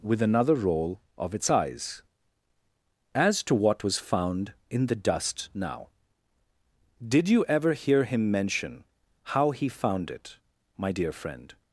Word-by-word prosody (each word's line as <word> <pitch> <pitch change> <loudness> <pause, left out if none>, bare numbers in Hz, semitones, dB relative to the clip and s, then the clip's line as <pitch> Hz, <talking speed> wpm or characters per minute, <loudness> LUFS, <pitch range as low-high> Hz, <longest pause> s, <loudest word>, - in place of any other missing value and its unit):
with 115 +1 0
another 115 +7 +4
roll 90 - -1 0.2
of - - -6
its - - 0
eyes. - - 0 1.1
'As 205 +1 +3
to 135 - +2
what 105 -2 +2
was 100 -2 +1
found 90 +3 -3 0.2
in 125 +2 0
the 115 - 0
dust 105 - -2
now. - - -7 1.2
Did 145 +10 +4
you 230 +1 +5
ever 155 +2 +2
hear 140 -2 +3
him 115 -4 0
mention 100 -1 -2 0.4
how 145 +2 +2
he 140 +1 -3
found 95 - -3
it, - - -13 0.4
my 95 0 -2
dear 90 -4 -2
friend? - - -12
115 Hz, 145 wpm, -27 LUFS, 95-140 Hz, 1.2 s, you